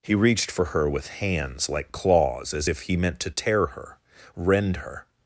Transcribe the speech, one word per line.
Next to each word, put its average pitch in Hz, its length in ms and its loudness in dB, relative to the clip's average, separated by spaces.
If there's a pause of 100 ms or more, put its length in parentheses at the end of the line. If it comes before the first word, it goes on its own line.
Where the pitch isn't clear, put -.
He 104 120 2
reached 113 340 2
for - 160 -2
her 76 240 0
with 71 180 -4
hands 73 600 -4
like 73 220 -6
claws, 73 640 2
as 76 120 -2
if 82 180 -2
he 92 120 -2
meant 87 260 -2
to - 100 -6
tear 107 400 2
her, - 280 -16 (400)
rend 95 400 4
her. - 300 -12 (180)